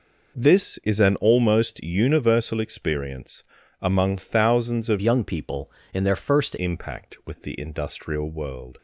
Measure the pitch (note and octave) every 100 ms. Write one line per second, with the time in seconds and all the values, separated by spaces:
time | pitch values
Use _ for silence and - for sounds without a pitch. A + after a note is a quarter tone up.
0 | _ _ _ B2 C3 F#3+ - - - G#2
1 | G2 G2 G#2+ B2 A2+ A2 A2+ - E2+ F2+
2 | B2 D3+ A#2 A#2 - A2 A2 - E2+ D2
3 | C#2 C2 - - _ _ _ _ F#2+ F#2+
4 | F#2+ G2 - A2+ A2 A#2+ A#2 A#2+ A2+ G2+
5 | G#2 B2 G#2+ E2 - C#2 C#2 _ _ F#2+
6 | G2 G2 - C#3+ - - F2+ F2 - A1+
7 | _ - - D2+ - - D2 D2 D2 -
8 | - D2+ D#2 D#2+ C#2+ C2 B1+ -